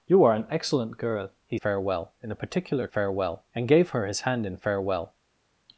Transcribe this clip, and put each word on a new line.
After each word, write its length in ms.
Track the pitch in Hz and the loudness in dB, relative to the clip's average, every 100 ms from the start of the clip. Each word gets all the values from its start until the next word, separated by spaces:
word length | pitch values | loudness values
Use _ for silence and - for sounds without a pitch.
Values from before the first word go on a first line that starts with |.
| - | 4
"You 160 | 190 | 6
are 100 | 131 | 6
an 140 | 110 110 | 4 -2
excellent 480 | 160 - 143 113 120 | -6 -2 -2 -4 -6
girl!" 320 | 117 110 98 _ | -4 -4 -6 _
he 140 | _ | _
farewell, 580 | 113 104 98 95 90 87 _ | -4 -2 -2 -2 -4 -6 _
in 100 | 113 | -12
a 40 | 104 | -10
particular 520 | 110 - - 139 104 | -6 -6 -2 -4 -2
farewell, 580 | - 101 98 90 85 _ | -2 -2 -2 -4 -6 _
and 140 | 117 120 | -6 4
gave 220 | 156 175 | 4 4
her 160 | 127 101 | 0 -2
his 160 | 104 | -4
hand 240 | 131 123 101 | -2 -2 -4
in 100 | 92 | -4
farewell. 580 | 107 101 95 90 85 _ _ _ _ _ _ | -2 -2 -2 -2 -4 _ _ _ _ _ _